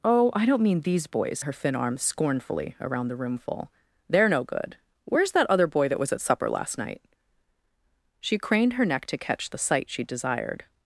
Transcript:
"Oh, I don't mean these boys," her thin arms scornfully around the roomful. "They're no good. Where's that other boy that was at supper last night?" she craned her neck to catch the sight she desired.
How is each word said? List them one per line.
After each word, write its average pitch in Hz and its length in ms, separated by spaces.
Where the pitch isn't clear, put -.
"Oh, 240 300
I 214 120
don't 247 180
mean 185 180
these 180 260
boys," - 340
her 143 100
thin 135 240
arms 123 260
scornfully 131 760
around 123 280
the 123 80
roomful. 123 560
"They're 214 180
no 139 160
good. - 320
Where's 370 260
that 330 180
other 185 160
boy 143 220
that 135 120
was 143 120
at - 100
supper 120 280
last - 280
night?" - 240
she - 180
craned 233 360
her 247 120
neck 135 200
to - 120
catch - 320
the - 80
sight - 320
she - 140
desired. 123 600